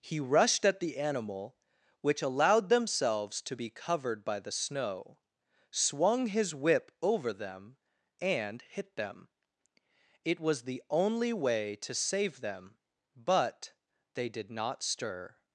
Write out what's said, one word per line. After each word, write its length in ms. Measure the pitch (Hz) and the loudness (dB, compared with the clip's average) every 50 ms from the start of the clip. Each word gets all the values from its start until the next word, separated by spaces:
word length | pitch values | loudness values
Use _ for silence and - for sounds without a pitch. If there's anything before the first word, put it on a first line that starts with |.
He 180 | - - 160 151 | -8 -6 -6 -4
rushed 460 | 139 127 139 160 214 240 - - - | 0 4 6 6 6 6 4 4 4
at 140 | 202 190 - | 2 2 2
the 180 | 175 165 120 | -4 -4 -4
animal, 580 | 131 143 151 143 127 110 104 98 95 98 123 _ _ _ _ _ _ _ _ _ _ | -2 -2 -2 -2 -2 -4 -4 -6 -8 -8 -10 _ _ _ _ _ _ _ _ _ _
which 200 | - 143 147 - | 0 0 2 2
allowed 480 | 143 135 127 135 151 175 208 233 202 180 | 0 -2 2 4 6 6 6 6 6 4
themselves 720 | 233 240 233 208 - - 143 120 110 107 104 101 - - _ | 2 2 2 0 -2 0 2 2 2 0 -2 -4 -8 -10 _
to 120 | - 135 | -8 -8
be 160 | 120 120 110 | -8 -8 -10
covered 540 | _ - - - 170 156 127 123 110 107 101 | _ -10 -2 -2 -2 0 0 -4 -4 -2 -4
by 160 | - 104 101 | -6 -6 -4
the 120 | 95 104 | -6 -8
snow, 680 | - - - - 143 139 127 110 - 92 - - - _ _ _ _ _ _ _ _ _ _ _ | -6 -6 -6 -4 -4 -4 -4 -4 -6 -8 -10 -16 -20 _ _ _ _ _ _ _ _ _ _ _
swung 560 | - - - - - 143 165 202 233 254 262 | -4 -2 -2 -2 0 2 2 2 4 2 0
his 280 | 214 190 226 214 170 156 | 0 0 0 0 0 -4
whip 360 | 135 135 165 160 127 - - _ _ | 0 4 4 4 4 2 -4 _ _
over 320 | - 190 226 202 127 117 101 | 0 0 0 0 -2 -4 -6
them, 440 | 95 104 95 92 95 98 113 131 _ _ _ _ _ _ _ _ _ | -6 -8 -10 -10 -12 -16 -18 -20 _ _ _ _ _ _ _ _ _
and 400 | 175 190 180 123 107 104 107 123 | -2 0 0 0 -2 -4 -8 -10
hit 340 | - - - 202 196 _ _ | -14 -12 -10 -10 -10 _ _
them. 340 | - 107 98 - 92 90 _ _ _ _ _ _ _ _ _ _ _ _ _ _ _ _ _ _ _ _ | -8 -8 -8 -8 -16 -20 _ _ _ _ _ _ _ _ _ _ _ _ _ _ _ _ _ _ _ _
It 160 | 165 170 165 | -4 -2 0
was 240 | 160 160 156 127 117 | 2 0 0 0 -2
the 200 | 127 127 127 - _ | -6 -8 -8 -4 _
only 440 | 147 160 185 214 226 233 240 240 233 | 2 4 4 4 2 0 0 0 0
way 420 | 196 139 123 117 110 107 104 104 | 2 2 2 2 2 0 -2 -6
to 180 | 104 - - 123 | -8 -8 -6 -4
save 480 | - - - 190 196 208 190 139 131 | -4 -2 -2 0 0 -2 -2 -4 -6
them, 360 | 120 104 98 92 92 95 _ _ _ _ _ _ _ _ _ | -8 -8 -8 -8 -14 -18 _ _ _ _ _ _ _ _ _
but 580 | 123 113 170 185 180 127 110 - _ - - _ _ _ _ _ _ _ _ _ | -8 0 2 4 4 4 2 -2 _ -18 -18 _ _ _ _ _ _ _ _ _
they 160 | - 123 120 | -6 -6 -4
did 200 | 101 113 104 98 | -4 -8 -8 -6
not 320 | 113 110 107 120 135 _ - | -6 -4 -4 -4 -4 _ -6
stir. 520 | - - - 123 110 92 90 90 - - _ _ _ | -6 -4 -4 -6 -6 -6 -8 -10 -14 -16 _ _ _